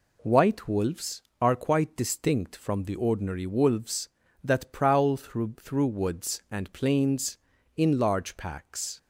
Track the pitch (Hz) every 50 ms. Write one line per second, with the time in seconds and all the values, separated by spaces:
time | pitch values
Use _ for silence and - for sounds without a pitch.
0 | _ _ _ _ - 107 117 131 160 208 214 - - - 104 101 104 127 170 -
1 | - - - - _ _ _ _ 117 123 127 - - - 151 156 156 156 _ -
2 | 120 - - - - 165 156 113 90 - - - - - 101 101 95 104 98 -
3 | 113 117 113 101 101 95 92 92 92 92 98 120 143 139 120 110 117 - - -
4 | - _ _ _ _ _ _ _ - 131 131 127 - _ - - 143 135 139 143
5 | 139 143 139 135 - - - 117 117 110 117 - - - 135 139 143 131 107 98
6 | 95 92 87 90 - - - - _ _ 110 101 95 - - - 131 135 139 139
7 | 135 139 139 131 - - - _ _ _ _ _ _ _ _ - 160 160 147 123
8 | 120 107 98 95 90 - - - - 92 73 69 _ _ - - - - - -
9 | _